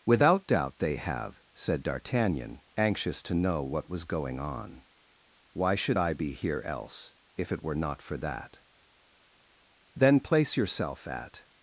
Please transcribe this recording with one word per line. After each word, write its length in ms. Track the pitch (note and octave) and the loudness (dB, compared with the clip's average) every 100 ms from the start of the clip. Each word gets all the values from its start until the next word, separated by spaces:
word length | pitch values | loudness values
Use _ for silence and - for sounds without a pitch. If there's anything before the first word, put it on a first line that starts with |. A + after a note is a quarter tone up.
"Without 420 | - A#2 D3 F#3+ - | 4 6 6 6 2
doubt 320 | G#2 C2+ - | 2 2 -2
they 160 | D#2+ | -2
have," 480 | C#2+ F2 B1 A1 - - | -2 -4 -4 -6 -12 -20
said 300 | - - D2+ | -8 -2 -2
D'Artagnan, 760 | D2+ C2+ - B2 G#2+ D2 A1+ A1+ - | -2 -6 -2 0 2 0 -4 -12 -10
anxious 460 | - G#2+ F#2+ F#2 D#2 | 0 2 2 -2 -6
to 140 | - | -2
know 260 | F2 F2+ E2 | 0 2 0
what 260 | C2+ D2+ - | -2 -4 -4
was 160 | F2+ | -10
going 360 | E2 E2+ C2+ C2 | -4 -4 -4 -4
on; 420 | D2 C2 G#1+ - - - - _ _ - - | -6 -6 -10 -16 -20 -20 -20 _ _ -20 -14
"why 220 | E2+ F#2 | -2 0
should 240 | G2+ - G2+ | 0 0 0
I 160 | E2+ | 0
be 180 | D2+ D2+ | 0 -4
here 320 | C2+ E2+ D2 | -2 -2 -2
else, 500 | - C2+ G#1+ - - - _ - | -4 -8 -8 -14 -16 -20 _ -8
if 140 | F2+ | -6
it 120 | E2 | -4
were 140 | D#2 D2+ | -2 -2
not 240 | D#2 C#2+ | -2 -4
for 160 | - C#2+ | -8 -6
that?" 420 | D2+ A#1+ - - - - _ _ _ - - - _ - - _ - - | -6 -6 -10 -20 -20 -20 _ _ _ -20 -20 -20 _ -20 -20 _ -18 4
"Then 240 | C3 C#3 | 8 8
place 340 | - D#3 D3+ | 6 2 4
yourself 540 | - G2+ - D2+ C2 - | 0 0 0 -4 -6 -8
at 360 | B1+ A#1+ - - - | -8 -10 -16 -20 -20